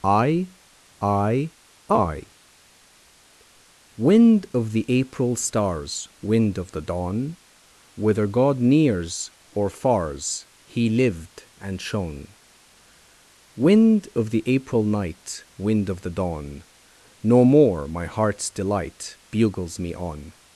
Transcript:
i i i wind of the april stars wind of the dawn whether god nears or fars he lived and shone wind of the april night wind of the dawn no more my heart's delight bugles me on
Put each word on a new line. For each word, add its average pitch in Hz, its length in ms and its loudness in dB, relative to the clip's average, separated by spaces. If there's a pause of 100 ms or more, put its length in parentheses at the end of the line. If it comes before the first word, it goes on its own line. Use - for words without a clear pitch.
i 185 460 2 (500)
i 104 520 0 (360)
i 85 360 0 (1700)
wind 208 560 4
of 113 200 -2
the 110 180 0
april 127 460 -2
stars 90 760 -4 (140)
wind 104 340 0
of 90 140 -10
the 78 100 -8
dawn 92 560 -6 (560)
whether 107 320 0
god 127 340 0
nears 120 680 0 (220)
or 101 180 -2
fars 85 800 -4 (180)
he 117 240 -2
lived 110 540 -2 (160)
and 98 200 -8
shone 87 540 -8 (1200)
wind 208 600 4
of 110 160 -2
the 110 160 0
april 127 360 0
night 104 600 -4 (160)
wind 104 280 0
of 92 140 -8
the 92 80 -10
dawn 80 540 -6 (580)
no 120 240 6
more 123 420 6
my 85 200 -6
heart's 107 420 -2
delight 98 680 -6 (120)
bugles 95 480 -2
me 87 160 -6
on 76 400 -10 (220)